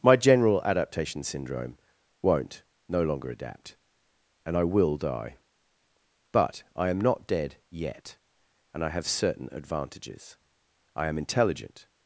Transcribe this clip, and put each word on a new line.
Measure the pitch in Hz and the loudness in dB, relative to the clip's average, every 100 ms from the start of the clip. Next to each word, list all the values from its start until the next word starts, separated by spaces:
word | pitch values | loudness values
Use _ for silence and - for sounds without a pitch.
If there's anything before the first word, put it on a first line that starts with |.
My | 127 | 8
general | 127 127 127 113 98 | 8 8 6 6 4
adaptation | - 90 - 85 78 76 | 2 0 0 -4 -6 -6
syndrome | 69 71 65 64 62 60 _ _ _ _ | -8 -8 -6 -6 -8 -12 _ _ _ _
won't | 95 78 62 - _ _ - | 2 2 0 -14 _ _ -4
no | 87 | -2
longer | 80 71 64 | 0 -2 -6
adapt. | 58 62 - - _ _ _ _ _ _ _ | -10 -12 -12 -20 _ _ _ _ _ _ _
And | 82 | -4
I | 85 | 0
will | 85 101 85 73 | 2 2 2 0
die. | 78 60 58 - _ _ _ _ _ _ _ _ _ | -4 -6 -10 -16 _ _ _ _ _ _ _ _ _
But | 113 78 - - | 2 2 -4 -16
I | - 90 | -4 -2
am | 92 | 0
not | 120 - - | 0 -2 -2
dead | 87 73 - _ | -4 -4 -8 _
yet. | 85 78 - - - _ _ _ _ _ | -10 -8 -10 -20 -20 _ _ _ _ _
And | 78 | -6
I | 80 | -4
have | 87 80 | -4 -4
certain | - 95 - 67 | -2 -2 -2 -10
advantages. | 69 69 78 69 - - - - - _ _ _ _ _ | -12 -6 -6 -6 -12 -16 -16 -20 -20 _ _ _ _ _
I | - 78 | -6 -4
am | 78 | -4
intelligent. | 73 127 110 76 - - _ _ | -2 0 0 0 -10 -20 _ _